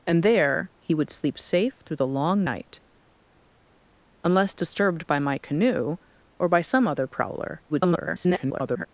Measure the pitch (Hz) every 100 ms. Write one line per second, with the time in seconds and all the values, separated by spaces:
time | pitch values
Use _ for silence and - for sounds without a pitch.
0 | - 170 190 226 143 139 185 _ - 156
1 | 151 - 147 - - 175 240 - - 151
2 | 131 135 156 202 170 107 - - _ _
3 | _ _ _ _ _ _ _ _ _ _
4 | _ _ 170 185 196 - - - 196 165
5 | - 147 143 135 - 143 - - 127 170
6 | _ _ _ _ 175 175 165 262 220 143
7 | 131 - 117 - - - _ 151 180 170
8 | - 170 180 180 135 - - 127 -